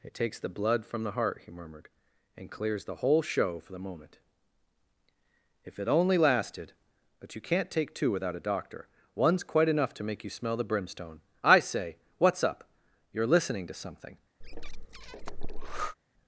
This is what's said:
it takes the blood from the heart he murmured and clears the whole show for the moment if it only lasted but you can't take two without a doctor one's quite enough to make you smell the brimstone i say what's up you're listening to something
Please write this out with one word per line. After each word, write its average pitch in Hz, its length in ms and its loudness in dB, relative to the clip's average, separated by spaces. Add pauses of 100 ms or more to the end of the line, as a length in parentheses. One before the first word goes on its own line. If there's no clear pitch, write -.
it - 100 -14
takes 117 260 -4
the 104 100 -6
blood 110 360 0
from 110 180 -6
the 107 80 -2
heart 107 340 -2
he - 60 -16
murmured 82 380 -14 (460)
and 95 160 -12
clears 107 340 -4
the 90 120 -8
whole 147 240 4
show 95 380 0
for - 120 -16
the 92 80 -10
moment 90 400 -10 (1400)
if - 160 -12
it 98 80 -2
only 175 300 4
lasted 123 560 2 (460)
but - 160 -14
you 110 60 -8
can't 185 280 0
take 156 240 -2
two 135 180 0
without 92 240 -2
a 87 120 -6
doctor 98 400 -4 (260)
one's 160 300 4
quite 160 260 4
enough 151 260 2
to - 80 -8
make 107 200 -4
you 104 80 -6
smell 113 260 -4
the 117 60 -2
brimstone 92 580 -4 (220)
i 175 160 10
say 92 380 -4 (220)
what's 180 240 4
up - 260 -2 (420)
you're 110 140 0
listening 117 400 2
to 87 80 -12
something - 460 -14 (2000)